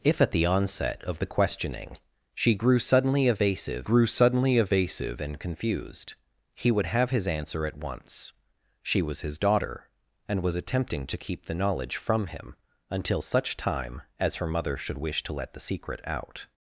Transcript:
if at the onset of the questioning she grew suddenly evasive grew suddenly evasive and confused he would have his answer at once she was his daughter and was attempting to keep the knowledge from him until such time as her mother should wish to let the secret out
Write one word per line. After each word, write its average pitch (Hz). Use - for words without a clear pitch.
if 160
at -
the 82
onset 92
of 87
the -
questioning -
she 117
grew 120
suddenly 135
evasive 98
grew 117
suddenly 127
evasive 92
and 76
confused 80
he -
would 104
have 117
his 107
answer 78
at 76
once -
she -
was 76
his 76
daughter 101
and 95
was 87
attempting 87
to -
keep -
the 85
knowledge 78
from 110
him -
until 95
such -
time 67
as 87
her 87
mother 80
should -
wish 76
to -
let 69
the -
secret -
out -